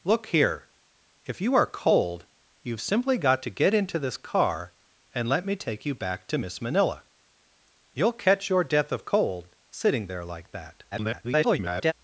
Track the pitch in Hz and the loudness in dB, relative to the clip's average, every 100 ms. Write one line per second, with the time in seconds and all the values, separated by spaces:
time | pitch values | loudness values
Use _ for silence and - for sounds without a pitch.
0 | 170 226 - 160 110 78 - _ _ _ | 2 0 2 4 4 0 -10 _ _ _
1 | _ _ - - 208 262 131 - - 175 | _ _ -12 -4 2 2 2 0 2 4
2 | 90 87 - _ _ _ 120 113 - 220 | 2 -4 -12 _ _ _ -8 -6 -2 0
3 | 247 247 139 131 123 98 165 214 190 160 | 0 2 2 2 -2 0 2 2 0 -2
4 | 135 - - 202 113 80 90 _ _ _ | -4 -6 -4 0 2 0 -8 _ _ _
5 | _ 123 117 147 185 196 - 107 143 135 | _ -4 0 0 -2 -4 -4 -4 -4 -4
6 | 92 92 - - 95 - 113 175 160 73 | -4 -6 -4 -4 -4 -6 -2 0 0 -2
7 | _ _ _ _ _ _ _ _ _ 127 | _ _ _ _ _ _ _ _ _ 0
8 | 202 226 - 196 - 185 156 147 147 135 | 0 2 2 2 2 0 2 0 0 -4
9 | - 208 135 90 - _ _ - 220 131 | 0 2 2 -2 -10 _ _ -2 0 0
10 | 95 92 87 82 - 95 78 _ - 104 | -4 -8 -8 -10 -10 -12 -12 _ -12 -6
11 | 107 113 120 147 233 156 87 90 160 - | -4 -4 -2 0 2 0 -2 -2 -2 -2